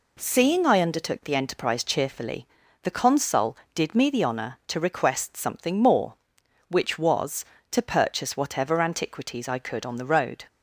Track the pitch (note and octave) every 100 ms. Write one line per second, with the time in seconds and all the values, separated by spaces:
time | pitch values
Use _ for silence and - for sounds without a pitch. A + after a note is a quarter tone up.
0 | _ - - B3+ C4 F4 E4 G3+ E3+ D#3+
1 | - - - C#3 C3 - B2+ A#2+ - -
2 | C3+ - A#2 - - _ _ _ F3+ -
3 | B3 C#4 - B2 A2 - _ - D#3+ A3+
4 | C#4 C4+ C#3+ A2+ A2+ - - E3 F3 -
5 | C#3+ - - - A#2+ - E3+ G3 A#3+ C3+
6 | - - _ _ _ _ _ F3 - -
7 | D#3+ C#3+ D3 - - _ _ - - E3+
8 | - - - - C#3 - C#3 E3 E3 E3+
9 | - - - A#2+ A#2+ B2+ - A#2 B2+ A#2+
10 | B2+ D#3 A#2+ - - _